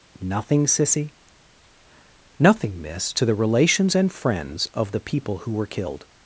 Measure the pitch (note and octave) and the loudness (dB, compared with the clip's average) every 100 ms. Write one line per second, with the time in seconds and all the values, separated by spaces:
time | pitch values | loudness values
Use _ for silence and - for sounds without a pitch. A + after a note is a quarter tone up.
0 | _ - F#2 G2+ - D3 C#3+ - D3 D3+ | _ -10 -4 -4 2 2 4 2 2 0
1 | D3+ _ _ _ _ _ _ _ _ - | -4 _ _ _ _ _ _ _ _ -20
2 | _ _ _ - D#3+ A3 A2 F2+ D#2 F2 | _ _ _ 4 4 4 -2 -8 -10 -8
3 | - - A2+ G#2+ A2 A#2 E3 - F#3+ F#3 | -6 0 0 2 2 4 4 2 2 2
4 | F#3+ - C3 F#2+ C#2 D2+ - A#2 G2+ G#2 | 0 0 -2 -2 -6 -8 -6 -4 -4 -4
5 | - D3 A#2+ F#2+ - G#2+ G#2 - F2 C#2+ | -4 -6 -4 -6 -4 -4 -4 -6 -8 -10
6 | - _ | -16 _